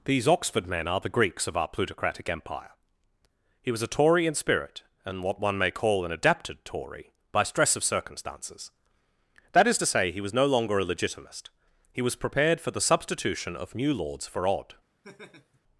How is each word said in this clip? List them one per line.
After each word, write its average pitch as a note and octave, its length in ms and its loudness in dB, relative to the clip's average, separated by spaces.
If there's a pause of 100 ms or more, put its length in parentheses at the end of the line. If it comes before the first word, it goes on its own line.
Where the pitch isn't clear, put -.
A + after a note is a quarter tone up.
These C3 220 2
Oxford C#3+ 380 2
men F2 220 -4
are F2+ 120 0
the F#2+ 100 -4
Greeks G2+ 360 0
of E2+ 100 -6
our D#2+ 120 2
plutocratic - 600 -4
empire. D#2+ 440 -6 (880)
He - 80 -4
was A2+ 140 -2
a A#2 40 -4
Tory E3 380 4
in D#3+ 80 0
spirit, F#2+ 480 -2 (240)
and F#2+ 160 -6
what F#2 180 -2
one G2+ 200 0
may F#2 100 2
call G2 360 2
an E2 60 -6
adapted - 540 0
Tory C#2 460 -12 (200)
by G#2 120 4
stress - 320 4
of - 80 -4
circumstances; - 880 -6 (800)
that G3 160 8
is A#3+ 100 4
to E3 120 0
say, F#2 260 2
he G2 80 -8
was G2 120 -6
no C3 140 4
longer A2+ 320 2
a F#2+ 60 2
legitimist; - 680 -4 (400)
he B2+ 100 -8
was B2 140 0
prepared D3+ 460 0
for B2 100 -4
the G#2 100 -6
substitution G#2+ 760 -2
of - 180 -10
new C#3 180 0
lords D2+ 320 -6
for F2+ 220 -4
odd. F2 280 -2 (1040)